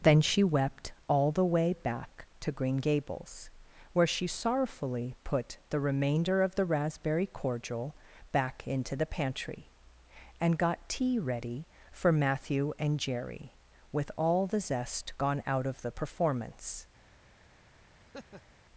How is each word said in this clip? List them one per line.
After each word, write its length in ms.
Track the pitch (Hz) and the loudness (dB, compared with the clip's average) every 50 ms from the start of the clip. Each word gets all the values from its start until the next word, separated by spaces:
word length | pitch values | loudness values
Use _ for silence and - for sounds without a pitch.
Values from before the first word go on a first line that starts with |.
| - | 8
Then 180 | 160 151 156 | 8 8 8
she 220 | 156 - - 202 202 | 6 4 4 4 4
wept 500 | 180 156 139 135 135 - - - - - - - | 4 4 2 2 0 -4 -8 -14 -14 -14 -12 -2
all 240 | - 147 139 139 151 | 2 2 4 4 2
the 140 | 151 - 185 | 4 2 2
way 300 | 180 165 165 165 170 180 - - | 4 4 4 2 2 0 0 -2
back 440 | 123 120 127 151 - - - - - - - | -4 -4 -4 -8 -12 -16 -20 -20 -20 -18 -6
to 120 | - - 135 | -6 -6 -4
Green 240 | - 131 131 131 | -2 -2 0 0
Gables, 720 | 135 127 151 151 147 143 - 92 - - - - - - - - - - - - - - - - | 0 2 2 0 0 0 -4 -10 -10 -10 -14 -16 -18 -18 -18 -20 -20 -20 -20 -20 -20 -20 -2 2
where 140 | 180 170 | 2 2
she 200 | 165 - - 180 | 2 2 -4 -4
sorrowfully 880 | 170 - - - 233 247 269 269 - - - - 131 123 120 120 123 131 - _ | -4 -6 -2 -2 0 0 0 0 -2 -4 -6 -6 -4 -4 -4 -4 -6 -8 -10 _
put 360 | - 147 127 117 - - - - _ | -2 -2 -2 -2 -4 -14 -18 -8 _
the 100 | - 147 | -2 0
remainder 600 | 139 143 139 139 139 139 147 160 170 185 190 190 | 0 2 2 2 2 2 2 2 2 2 4 2
of 140 | 190 185 - | 2 2 2
the 100 | - 190 | 0 0
raspberry 640 | 170 165 147 147 156 - - - 160 151 165 196 | 2 2 0 0 -2 -4 -4 -2 0 0 0 0
cordial 720 | - - - - 131 123 120 - - 120 117 120 147 - - - - - - - - | -2 -4 -4 -2 -2 -2 -2 -4 -6 -6 -4 -6 -6 -10 -14 -20 -20 -20 -20 -12 0
back 320 | - 143 131 127 - - - | 0 0 0 0 -6 -10 -6
into 300 | 143 135 131 123 - 147 | -2 -2 -2 -2 -2 -2
the 120 | 135 156 | -2 -2
pantry 640 | - - - 147 135 131 - - - - - - - - _ - - - - - - - - - - - - | -2 -2 -2 -2 -2 -2 -6 -8 -10 -10 -12 -14 -20 -20 _ -20 -20 -20 -20 -20 -20 -20 -20 -20 -20 -6 0
and 200 | 165 170 165 156 | 2 2 2 4
got 300 | 175 170 165 - - - | 2 0 0 -2 -6 -10
tea 300 | - - 254 254 254 233 | -4 -2 0 0 0 0
ready 480 | 165 127 123 117 113 117 120 139 165 - - - - - | 0 -2 -2 -2 -4 -6 -6 -8 -8 -12 -18 -20 -20 -20
for 220 | - - - 180 160 | -14 2 4 4 6
Matthew 600 | 151 139 135 135 135 - - 147 139 139 147 - | 6 4 4 2 0 -2 -2 0 0 0 0 -2
and 220 | - 151 147 151 143 | -2 0 0 0 0
Jerry, 560 | - - 127 120 127 127 120 - - 131 - - - - - - - - | -2 -2 -2 -4 -4 -8 -10 -12 -14 -16 -18 -20 -20 -20 -20 -20 -16 -4
with 200 | - 147 143 - - - | -4 -4 -4 -2 -2 0
all 260 | 160 165 170 185 196 | 2 2 2 2 2
the 160 | 185 - 214 | 0 -2 -4
zest 540 | 190 - 139 123 123 - - - - - - | -2 -2 -2 -2 -2 -4 -8 -10 -10 -10 -4
gone 240 | - 139 143 143 143 - | -2 0 0 0 0 -2
out 180 | 131 135 131 127 | -2 -2 0 0
of 160 | 135 131 - | -2 -6 -4
the 100 | - 120 | -8 -8
performance. 960 | - - 151 - - - 175 156 135 120 113 117 - - - - - - - - _ - - - - - - - - - - - - - - - - - - - - - - - - 277 - - 208 185 - - - - - - - | -4 -4 -8 -8 -2 0 0 2 2 0 -4 -8 -12 -14 -14 -14 -14 -14 -16 -18 _ -20 -20 -20 -20 -20 -20 -20 -20 -20 -20 -20 -20 -20 -20 -20 -20 -20 -20 -20 -20 -20 -20 -18 -18 -18 -18 -16 -20 -20 -20 -20 -20 -20 -20 -20 -20